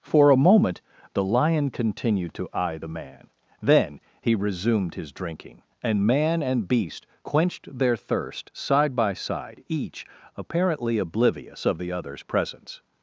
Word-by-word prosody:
For 145 -2 +6
a - - +9
moment 175 - +6 0.3
the 100 - +1
lion 140 +8 +2
continued 105 -7 -1
to - - -6
eye 85 -3 -2
the 80 - -9
man; 70 -5 -11 0.3
then - - +4 0.2
he 115 - +3
resumed 100 -2 0
his 75 - -8
drinking, 85 0 -10 0.2
and 105 -4 +1
man 155 +7 +3
and 130 -8 -1
beast 110 - -1 0.2
quenched 155 -3 -1
their 125 -3 +2
thirst - - -5
side 140 -1 +2
by 110 -5 +2
side - - -7
each - - -5 0.3
apparently 155 -10 -1
oblivious 105 +6 -1
of - - +1
the 90 0 -5
other's 70 -6 -7
presence. - - -4
115 Hz, 145 wpm, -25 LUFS, 90-140 Hz, 0.3 s, a